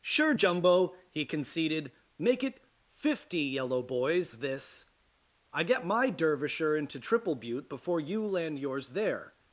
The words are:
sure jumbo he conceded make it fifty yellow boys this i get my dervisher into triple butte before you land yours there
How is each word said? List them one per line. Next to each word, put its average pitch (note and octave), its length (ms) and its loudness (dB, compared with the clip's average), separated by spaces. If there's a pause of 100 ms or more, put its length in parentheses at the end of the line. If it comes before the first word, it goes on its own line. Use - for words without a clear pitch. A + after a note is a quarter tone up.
sure D4+ 320 4
jumbo F3+ 640 4 (160)
he D3+ 140 -4
conceded D#3 640 -2 (260)
make A#3+ 260 2
it C4+ 180 -6 (260)
fifty - 540 -2
yellow C3 420 -2
boys C3+ 560 0
this C3+ 460 -4 (680)
i D3 100 -2
get F3 220 0
my A3+ 260 2
dervisher D#3 680 0
into C#3 220 -4
triple A3 360 0
butte A#2+ 340 -6
before E3+ 300 -4
you F#3+ 260 -4
land E3 340 -2
yours C3+ 320 -6
there D3 440 -4 (180)